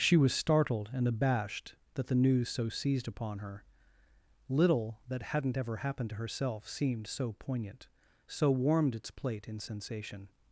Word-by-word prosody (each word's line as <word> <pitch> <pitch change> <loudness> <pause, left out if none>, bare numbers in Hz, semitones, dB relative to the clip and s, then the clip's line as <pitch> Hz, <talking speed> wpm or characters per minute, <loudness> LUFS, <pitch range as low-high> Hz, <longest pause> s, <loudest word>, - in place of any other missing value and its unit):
She 175 - +8
was 135 -5 +6
startled 130 -10 +3
and 125 -2 +1
abashed 115 -3 0 0.2
that 130 - -3
the 130 - +1
news 125 -1 +5
so 115 -2 -1
seized 135 +2 -1
upon 110 -4 -6
her. 100 0 -10 0.8
Little 130 -7 +3
that 125 -2 -5
hadn't 135 -3 0
ever 115 -4 -2
happened 135 -4 -3
to 110 - -7
herself 115 0 -4
seemed 120 -7 -2
so 125 -2 -3
poignant, 110 -2 -7 0.4
so 145 -2 +3
warmed 140 +1 +4
its 115 - -8
plate 110 -5 -6
in 110 -1 -7
sensation. 105 -2 -8
120 Hz, 160 wpm, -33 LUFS, 110-135 Hz, 0.8 s, She